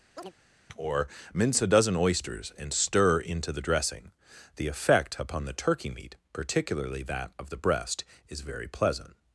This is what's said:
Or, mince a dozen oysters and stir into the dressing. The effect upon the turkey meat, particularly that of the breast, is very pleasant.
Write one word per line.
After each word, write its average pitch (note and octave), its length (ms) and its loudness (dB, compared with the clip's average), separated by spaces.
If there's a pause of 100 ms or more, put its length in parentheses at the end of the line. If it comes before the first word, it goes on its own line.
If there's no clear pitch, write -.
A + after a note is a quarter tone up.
(760)
Or, D2 320 0 (260)
mince A#2+ 280 2
a G#2+ 60 2
dozen G#2+ 280 6
oysters D#2+ 640 0
and D2 160 -8
stir F#2+ 460 4
into E2 340 -4
the D2 80 -4
dressing. - 500 -2 (440)
The D2+ 120 -4
effect E2 520 2
upon D2 260 -6
the - 80 -8
turkey - 380 -2
meat, - 240 -14 (180)
particularly C#2+ 720 -4
that C2 340 -6
of - 120 -14
the - 80 -10
breast, - 480 0 (240)
is C#2+ 120 -10
very B1 260 -10
pleasant. - 480 -2 (200)